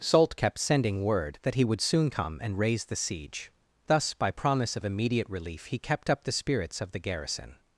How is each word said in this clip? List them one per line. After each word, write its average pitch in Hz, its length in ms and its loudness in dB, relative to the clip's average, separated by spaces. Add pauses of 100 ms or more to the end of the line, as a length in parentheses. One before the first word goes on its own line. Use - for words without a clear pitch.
Soult 160 320 6
kept - 240 0
sending 110 460 2
word 87 380 0
that 127 120 -2
he 131 80 4
would 110 160 2
soon 160 320 2
come 80 320 -4
and 101 160 -4
raise 110 300 0
the 101 100 -6
siege; - 540 -8 (360)
thus, - 280 2
by 101 160 0
promise 131 460 0
of 104 80 -6
immediate 110 440 0
relief, 85 380 -8
he 131 100 -4
kept - 320 -2
up 143 160 0
the 131 80 -2
spirits - 480 -2
of 92 120 -6
the - 60 -6
garrison. 80 580 -6 (200)